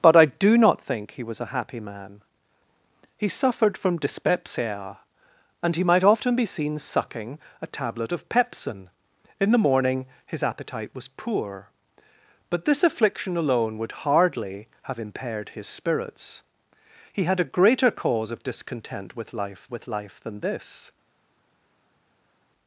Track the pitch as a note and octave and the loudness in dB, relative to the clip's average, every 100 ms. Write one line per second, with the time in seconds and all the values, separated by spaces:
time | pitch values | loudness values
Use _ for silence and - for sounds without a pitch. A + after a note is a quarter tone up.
0 | E3+ D#3+ D#3 _ G3+ A#3 A3 - - A#2 | 8 8 6 _ 4 6 6 4 -4 -6
1 | G#2 - A2+ A2 A2+ C3+ A2+ A#2+ G#2+ G2+ | -6 -10 -8 -6 -6 -6 -6 -10 -10 -12
2 | G2 G#2 _ _ _ _ _ _ _ _ | -14 -18 _ _ _ _ _ _ _ _
3 | _ _ G#3+ - C4 - G#3+ - F#3+ E3+ | _ _ -4 2 0 4 2 2 -2 0
4 | D3 - D3+ F3+ - - A2+ G2+ G2 G2 | -2 0 0 0 -2 -4 -4 -4 -10 -14
5 | _ _ _ _ _ _ F3 E3+ F3 F3+ | _ _ _ _ _ _ -2 0 4 6
6 | F#3+ A3 B3 A#3+ A3+ - D3+ D3+ - D3+ | 6 4 2 0 0 -2 -4 -4 -2 -2
7 | - A#2+ A2 D3 - _ - - B2+ A2+ | -2 -10 -10 -12 -18 _ -12 -6 -6 -4
8 | A2+ E3+ _ A#3+ A#3 - - G2+ F#2 _ | -6 -6 _ 0 0 -4 -8 -10 -16 _
9 | _ _ _ _ G3+ A#3 E3 C3 B2+ C3 | _ _ _ _ 2 4 4 4 2 -2
10 | C3 _ _ D3+ C3+ - C#3 A#2+ A2 C3 | -6 _ _ -4 -4 -4 -8 -8 -8 -10
11 | - - - G3 G#2 G2 G2 _ _ _ | -14 -12 -4 -4 -4 -10 -16 _ _ _
12 | _ _ _ _ _ E3+ D4+ D4 E4+ - | _ _ _ _ _ -2 0 2 2 4
13 | G#3+ - G3 F3 D3+ B2 A2+ A2 A2+ - | 0 0 -4 -2 2 2 0 -2 -6 -4
14 | D3 D3+ F3+ C3 G2 G2 G#2+ _ - A#2+ | 2 4 4 2 -6 -8 -14 _ -10 -6
15 | G#2+ - B2+ A2 G#2 A2+ G2+ - E3+ D3+ | -8 -8 -6 -6 -8 -8 -8 -4 -2 -2
16 | G2 - - - _ _ _ _ _ - | -4 -10 -12 -12 _ _ _ _ _ -20
17 | - - E3+ F3+ D3+ - G3 B3+ B3+ - | -10 -4 0 0 0 4 4 6 2 2
18 | D3 A2+ A2 A#2 C3+ - - A#2+ - A2+ | 0 0 -2 -6 -6 -8 -8 -10 -8 -10
19 | G2 A#2+ A2 A2+ G2+ G2 - A#2+ - G#2+ | -8 -10 -8 -6 -6 -8 -12 -10 -6 -6
20 | G#2 - A2+ G#2 F3+ F3 - - - _ | -6 -12 -10 -6 -6 -6 -8 -10 -12 _
21 | _ _ _ _ _ _ _ _ _ _ | _ _ _ _ _ _ _ _ _ _
22 | _ _ _ _ _ _ | _ _ _ _ _ _